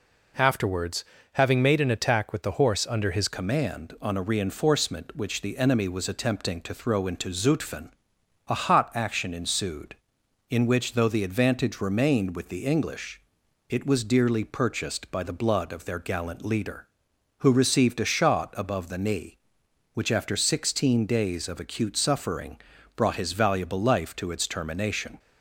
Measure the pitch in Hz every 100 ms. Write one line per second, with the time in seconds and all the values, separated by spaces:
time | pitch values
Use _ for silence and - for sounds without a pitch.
0 | _ _ _ - 131 - 104 90 87 -
1 | - - _ - 131 127 131 156 135 113
2 | - 113 - 107 101 - 135 98 - 113
3 | 101 90 98 - 95 143 117 73 80 -
4 | 107 98 92 110 98 - 156 147 - 85
5 | - - 101 - 101 123 131 120 98 92
6 | 90 95 120 104 - 87 - 101 - 104
7 | 92 87 92 90 117 151 - 78 - _
8 | _ _ _ _ - 113 - 170 - 120
9 | 107 - 95 85 85 - 98 73 - -
10 | _ _ _ _ _ 117 117 123 - 120
11 | 113 110 95 98 127 127 120 - 98 101
12 | 143 131 92 87 - 90 127 156 92 64
13 | - - _ _ _ _ _ 123 - 135
14 | 107 127 123 113 104 - 120 - - -
15 | - 95 85 87 113 101 82 85 - 90
16 | - 90 85 - 107 110 95 - - _
17 | _ _ _ _ 139 127 131 - 123 -
18 | 104 - 160 98 85 - 98 98 85 92
19 | 104 98 - _ _ _ _ _ _ -
20 | 107 107 - 98 - 117 - - 139 120
21 | 104 117 101 87 85 87 82 - 107 -
22 | - 143 - 78 71 - - - - -
23 | 107 - 85 92 107 95 85 95 117 110
24 | 80 - 90 82 - - 80 85 104 -
25 | - - _ _